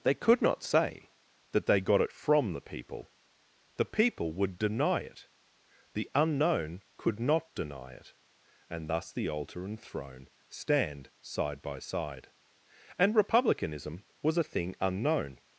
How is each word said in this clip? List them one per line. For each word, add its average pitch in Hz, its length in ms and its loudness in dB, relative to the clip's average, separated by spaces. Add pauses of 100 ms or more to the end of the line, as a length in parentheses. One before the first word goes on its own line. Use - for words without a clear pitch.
They 139 100 2
could 233 280 4
not - 220 2
say - 480 0 (400)
that 107 140 2
they 101 160 6
got 98 200 4
it - 100 2
from 143 420 2
the 71 80 -4
people; 60 460 -10 (720)
the 113 80 0
people 87 480 0
would 95 240 0
deny 113 440 0
it; - 280 -14 (680)
the 110 200 -4
unknown 139 680 0 (140)
could 107 240 -2
not 147 340 0
deny 67 400 -6
it. - 220 -20 (540)
And 82 180 -6
thus 82 240 -2
the 107 160 -2
altar 76 380 -4
and 107 140 -8
throne 67 500 -10 (180)
stand 78 600 -2 (100)
side 73 420 -4
by 71 180 -6
side. 73 500 -6 (680)
And 202 160 2
republicanism 104 920 0 (160)
was 156 160 2
a 170 60 2
thing 87 360 -2
unknown. 95 600 0 (180)